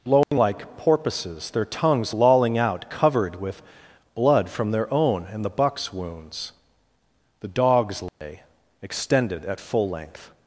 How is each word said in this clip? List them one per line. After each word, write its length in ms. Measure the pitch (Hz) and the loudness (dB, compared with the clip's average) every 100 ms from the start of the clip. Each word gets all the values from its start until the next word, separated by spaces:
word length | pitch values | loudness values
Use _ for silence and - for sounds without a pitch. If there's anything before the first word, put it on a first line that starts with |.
Blowing 360 | 127 139 143 143 | 4 4 4 2
like 420 | 107 101 - - | 2 0 -12 -2
porpoises, 720 | - 156 135 - 92 80 - | 2 2 0 -6 -10 -10 -6
their 140 | - | -4
tongues 500 | 107 - 160 135 110 | -4 -2 2 2 0
lolling 460 | 107 120 127 117 117 | 4 6 6 4 2
out, 320 | 117 90 - | 0 -2 -10
covered 500 | - 151 131 92 92 | 0 2 2 -2 -4
with 220 | 95 - - - - _ _ | -8 -8 -18 -20 -20 _ _
blood 360 | - 127 139 92 | 0 4 4 0
from 220 | - 107 | -4 -2
their 200 | 110 113 | -2 -2
own 320 | 139 156 95 87 | 0 0 0 -6
and 140 | 107 104 | -8 -6
the 40 | |
buck's 440 | - 139 - - | 0 0 0 -10
wounds, 580 | 92 87 82 78 - - _ _ _ _ _ _ _ _ _ | -8 -8 -10 -14 -14 -14 _ _ _ _ _ _ _ _ _
the 60 | 104 | -8
dogs 540 | 92 127 127 104 95 | 0 4 4 2 -8
lay 400 | 92 _ 76 - _ _ _ _ | -10 _ -16 -16 _ _ _ _
extended 640 | 98 - - 135 117 85 | -12 -10 0 0 2 -4
at 140 | 92 95 | -6 -8
full 300 | - 117 98 | -2 0 0
length. 440 | 82 78 - - _ | -4 -10 -18 -20 _